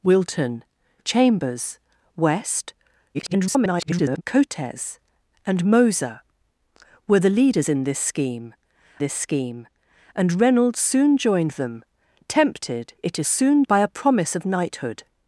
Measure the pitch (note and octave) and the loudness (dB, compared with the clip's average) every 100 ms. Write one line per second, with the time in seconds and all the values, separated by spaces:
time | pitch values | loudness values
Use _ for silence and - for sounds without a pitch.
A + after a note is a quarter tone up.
0 | F#3 F#3+ F3 - B2+ A#2 _ _ _ _ | 4 2 2 -4 -4 -6 _ _ _ _
1 | - A3+ B3+ G#3 C3+ A#2+ - - _ _ | -2 2 4 4 -2 -6 -10 -12 _ _
2 | _ - D#3+ D#3+ - - - _ _ _ | _ -2 0 0 -4 -8 -8 _ _ _
3 | _ - - G3 F#3 C#4 G#3 F3 D#3+ F3 | _ -10 -2 -2 0 0 0 -2 -2 -2
4 | C#3+ D3 - C4+ C#4 - B2+ - - - | 0 -2 -2 0 0 -4 -8 -8 -12 -14
5 | _ _ _ _ - F#3 F3+ A#3 A#3+ F#3+ | _ _ _ _ -4 -2 2 4 4 0
6 | B2+ A2 _ _ _ _ _ _ _ _ | -6 -10 _ _ _ _ _ _ _ _
7 | - G3+ F#3+ G3+ C4+ F#3 D3+ C#3+ C3+ C#3 | 0 4 4 4 2 2 0 -2 -2 -4
8 | - - C3+ A#2 A#2 _ _ _ _ _ | -6 -4 -4 -6 -12 _ _ _ _ _
9 | C#3+ - - C#3+ B2+ A#2+ A#2 _ _ _ | -6 -6 -4 -4 -4 -8 -16 _ _ _
10 | _ - F3+ F3 A#3+ A#3+ B3 A#3 - C4 | _ -2 0 4 4 4 2 0 0 2
11 | C#4+ C#4+ A3+ F#3+ D#3+ - B2+ A#2 _ _ | 4 4 2 0 0 -4 -8 -8 _ _
12 | _ _ - D4+ D4+ - - A#2+ A#2 _ | _ _ -4 0 0 -2 -8 -8 -8 _
13 | E3+ - D3+ - C4 D4 C#4 G3+ G3+ - | -6 -4 -4 0 4 4 4 2 2 0
14 | C#4 B3 E3 F3+ F#3 F#3 F3 - B2 G#2+ | 0 2 0 -4 -2 -2 -4 -6 -8 -10
15 | _ _ | _ _